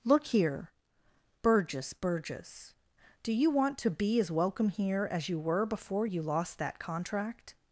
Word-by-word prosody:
Look 290 +5 +5
here, 165 - +1 0.7
Burgess 185 - +3
Burgess. 170 -3 -5 0.5
Do 225 - -1
you 295 +8 +5
want 275 -1 +2
to 230 - +2
be 205 +8 0
as 195 -7 +2
welcome 190 +6 +2
here 195 +2 -1
as 170 -4 -2
you 175 -3 -2
were 165 +7 +1
before 215 -1 -2
you 180 -7 -2
lost 160 +3 -2
that 145 -3 -4
contract? 200 +6 -5
195 Hz, 155 wpm, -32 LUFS, 165-225 Hz, 0.7 s, Look